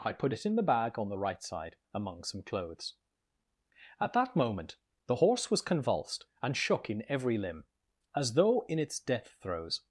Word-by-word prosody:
I - - 0
put - - 0
it 215 - -3
in 215 - +2
the 235 - +4
bag 115 - +3
on 105 -3 -2
the 100 - -5
right 95 -2 -2
side - - -7 0.2
among 95 -3 -6
some 100 +4 -5
clothes. 85 -3 -6 1.0
At - - 0
that 250 +1 +3
moment 110 -6 0 0.3
the 125 - +1
horse 240 - +5
was 210 - +5
convulsed 175 -7 0 0.2
and - - 0
shook - - +2
in 110 0 -3
every 130 -5 +1
limb 85 -6 -5 0.5
as 135 -5 +1
though 215 - +6
in 160 -1 -1
its 150 - -1
death 125 -5 -3
throes. 85 -3 -3
115 Hz, 190 wpm, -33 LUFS, -, 1.0 s, though